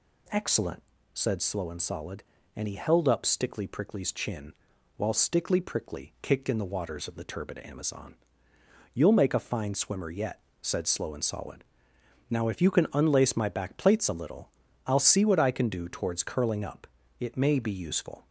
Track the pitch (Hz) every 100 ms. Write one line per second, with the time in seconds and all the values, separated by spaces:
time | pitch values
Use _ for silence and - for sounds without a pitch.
0 | _ _ _ 214 214 - 90 - _ _
1 | _ - 117 95 - 104 87 85 - 85
2 | 80 98 _ _ _ - 107 98 - 170
3 | 147 113 - - 127 - 98 - 101 98
4 | 92 - - 82 73 - _ _ _ -
5 | 107 110 - 170 170 185 180 120 - 76
6 | 67 _ - 135 135 113 95 95 85 78
7 | - 82 - - 73 73 - - - 76
8 | 73 - _ _ _ _ _ - - 117
9 | 165 220 135 120 - 117 107 101 - 98
10 | 82 87 104 - _ _ - 90 80 -
11 | 82 73 - 78 - - _ _ _ _
12 | _ _ _ 117 113 110 185 185 156 143
13 | 156 139 131 - 104 - 92 - 190 220
14 | - 85 78 67 - _ _ _ - 135
15 | - 190 214 175 131 127 120 92 87 -
16 | 92 87 - - 120 104 104 - - _
17 | _ _ 120 135 139 143 110 95 82 -
18 | - - _